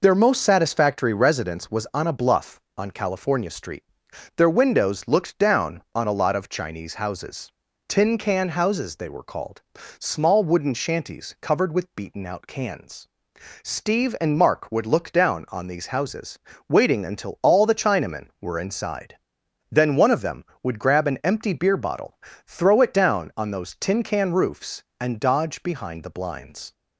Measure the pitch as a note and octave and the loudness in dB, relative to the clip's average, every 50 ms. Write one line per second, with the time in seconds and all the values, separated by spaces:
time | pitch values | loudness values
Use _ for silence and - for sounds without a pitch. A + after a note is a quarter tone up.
0 | - G3 F#3 G3 A3 B3 C4 - - - G3 F#3 E3 C#3+ - - D3+ C#3+ - - | 6 6 6 6 6 4 4 4 4 4 4 4 4 2 2 4 2 2 2 2
1 | C3+ A#2 G#2+ G2+ A#2+ C#3+ E3 B2+ G#2 F2+ E2+ F2 - - G#2+ A2 A2 - - C#3+ | 0 0 2 4 4 4 4 2 -2 -4 -4 -6 -8 -4 -4 -4 -4 -2 -4 -2
2 | D#3 E3+ D3 - B2 B2 A#2 D#2 - - - _ _ _ _ - G2 G2 - - | -2 -2 -2 0 2 2 2 2 0 -6 -20 _ _ _ _ -8 -8 -8 -6 -6
3 | G#2+ F#2 F#2+ F#2 - C3+ C3+ C3 G#2 E2 - - - F2+ D#2 - _ _ _ _ | -4 -4 -4 -4 -2 -2 0 0 -2 -6 -10 -12 -10 -10 -12 -12 _ _ _ _
4 | _ _ - - - - _ - E3+ E3+ E3 A3 C4+ C4+ G#3+ C3 G2+ G2 G2+ - | _ _ -20 -20 -20 -12 _ 2 4 4 6 4 4 4 2 0 0 -2 -2 -6
5 | - - C3 F#3 - - - _ G3+ G#3+ G3 A#2+ F2 D2+ E2+ E2+ _ _ _ A#2 | -2 0 0 0 0 -4 -2 _ 2 2 2 2 0 -4 -8 -14 _ _ _ -2
6 | A#2 G#2+ G#2 G2 F#2 F#2 G2 G2+ G2 - - - F2 D#2+ D#2+ E2 E2 E2 - - | -2 -2 0 2 2 2 2 -2 -6 -8 -10 -10 -8 -8 -10 -10 -12 -12 -8 -6
7 | G#2+ G#2+ G2+ F2 - - - - - - _ _ _ _ _ _ _ - - G3 | -6 -6 -6 -8 -10 -14 -14 -16 -18 -20 _ _ _ _ _ _ _ -2 2 2
8 | G#3 A3 A#3 G#3+ - G#3+ F#3+ F#3 F#3 F3+ C#3+ F3 E3+ G3 G#3 F3 A2+ F2 - - | 2 2 2 -2 0 -2 0 0 -2 -2 -2 0 0 0 0 -2 -6 -8 -8 -10
9 | F2+ D#2 C#2+ C2 - - - E2 C2+ - - - _ _ _ - - - - _ | -10 -10 -10 -12 -14 -10 -8 -8 -8 -8 -12 -20 _ _ _ -20 -20 -20 -18 _
10 | - - - D#3 D3+ E3 G3 G#3+ G3 D#3 E3 E3+ C#3+ C#3+ B2 - - - E3 E3 | -10 -8 -4 0 2 4 4 4 4 4 2 2 2 0 -2 -2 -2 -2 -2 -2
11 | - - E2+ - - - - _ - - D3+ D3 F#3 F3 D#3 F3+ F3+ _ _ - | -4 -8 -12 -12 -14 -16 -18 _ -2 -2 0 0 0 -2 -2 -4 -6 _ _ -10
12 | G2+ F2 _ G2+ F#2+ F2+ F2+ - - - - C#3 C3 G#2+ D#2+ - - C#2+ - - | -10 -8 _ -10 -8 -8 -10 -10 -12 -12 -8 -8 -8 -8 -8 -12 -14 -20 -20 -20
13 | - _ _ _ _ _ _ _ - - - - _ - - - _ G#3+ A3 A#3 | -20 _ _ _ _ _ _ _ -20 -20 -20 -16 _ -10 -10 -6 _ 0 0 0
14 | B3+ B3+ G#3+ - E3 D#3 D3 D#3 F3+ C#3 F#2+ - - - A2 A2+ G#2+ A2 C#3 E3+ | 0 -2 -2 -2 0 0 4 4 4 4 4 0 -6 -4 -4 -4 0 2 0 0
15 | E3+ - - E3+ F#3 D3+ F#2+ D#2+ - - - F#2 F2+ F#2 F2+ F2 - - - C3 | 0 0 2 2 2 2 0 -4 -8 -10 -10 -10 -8 -8 -8 -10 -8 -6 -6 -6
16 | C#3+ - - - - - - _ _ - - - _ _ C#3 G3+ B3+ G#3 C3+ G#2 | -6 -6 -8 -12 -14 -14 -18 _ _ -20 -20 -20 _ _ 4 4 6 4 2 0
17 | F#2+ E2 G#2 - - G2+ E2+ _ - C#3 E3 G3 G#3+ G#3+ A3 - - G#3+ G3+ F#3 | 0 -6 -8 -8 -8 -10 -8 _ 4 4 6 6 4 4 2 0 2 2 2 2
18 | C3 F2+ D#2 C#2+ - _ _ _ - F2+ E2+ E2 F2 F#2+ - - G#2 F2 D2 B1+ | 0 -2 -6 -8 -12 _ _ _ -8 -6 -4 -4 -4 -6 -8 -8 -8 -8 -8 -10
19 | - _ - _ _ _ _ _ _ _ _ _ _ _ A2 C#3+ D#3 D3+ C#3 C#3 | -12 _ -20 _ _ _ _ _ _ _ _ _ _ _ 2 2 4 4 4 4
20 | G3+ B3 B3 C#3 G2 F2 C#2 B1+ - _ _ _ - C3 A#2+ G#2+ - C3 C#3+ D3+ | 4 4 4 0 -2 -6 -6 -6 -14 _ _ _ -4 -4 -4 0 2 2 4 4
21 | D3 C#3+ C3+ - - F3 A3 G#3+ - G#3 F3 - - G3 G3 D3 G2+ E2 C2 - | 2 0 -2 0 0 -2 -2 0 -2 -4 -2 0 0 0 0 0 -2 -4 -4 -6
22 | G1+ - _ _ - - - - _ - - - E3+ F#3+ G#3 A#3+ C4 - - F#3+ | -10 -14 _ _ -20 -20 -20 -20 _ -20 -10 2 4 6 6 6 4 4 4 4
23 | F#3+ D#3+ A2 F2+ D#2+ E2+ _ - G#2+ G#2 G2+ F#2+ F2+ - - _ - - G3+ A#3 | 4 4 2 0 -4 -6 _ -4 -4 -2 -2 -4 -6 -8 -10 _ -2 0 0 0
24 | A3+ - G#3+ G#3 G3 F#3 E3+ F#3 D#3+ - C#2+ - - - - - _ _ _ _ | 0 0 -2 0 0 0 2 0 0 0 -2 -8 -14 -14 -14 -14 _ _ _ _
25 | B2+ B2 A#2 G#2+ C3+ B2+ C3 D3 D#3+ D#3+ - - _ F3 E3 C3+ A2 E2+ E2 E2 | -6 -4 -4 0 2 2 2 2 0 -4 -6 -8 _ -6 -6 -6 -8 -10 -10 -10
26 | D#2 F2 - F2+ F#2 F2+ D#2 C2+ C2+ B1 - - - - _ _ _ _ _ | -12 -12 -8 -6 -6 -6 -6 -8 -12 -16 -18 -18 -18 -18 _ _ _ _ _